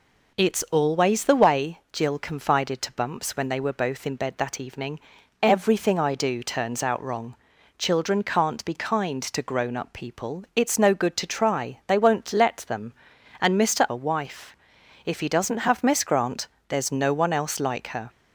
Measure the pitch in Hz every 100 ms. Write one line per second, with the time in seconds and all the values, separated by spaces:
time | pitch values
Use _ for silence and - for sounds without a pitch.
0 | _ _ _ - 185 - - 156 151 160
1 | 180 214 - 277 185 139 147 170 _ -
2 | 151 143 - 151 - 139 139 131 - -
3 | 123 - - - 135 131 139 131 123 131
4 | 143 131 135 - 135 - 127 143 139 151
5 | - - _ _ 220 196 196 220 - 180
6 | 147 135 139 120 120 135 117 120 131 120
7 | 131 117 117 - _ _ _ _ - 165
8 | 160 202 202 185 156 - - 160 - 220
9 | 185 131 - - - 127 120 123 - -
10 | 120 - 113 160 202 - 233 - 202 196
11 | 175 - 175 - 220 170 120 131 - 202
12 | 226 208 - 202 226 - - 110 113 -
13 | - _ _ - 185 190 220 - - 123
14 | 139 160 143 - - - _ _ _ -
15 | - 165 151 160 190 226 240 240 247 294
16 | - 143 120 - - _ _ 139 131 135
17 | 139 147 170 156 151 - 139 123 - 123
18 | 110 _ _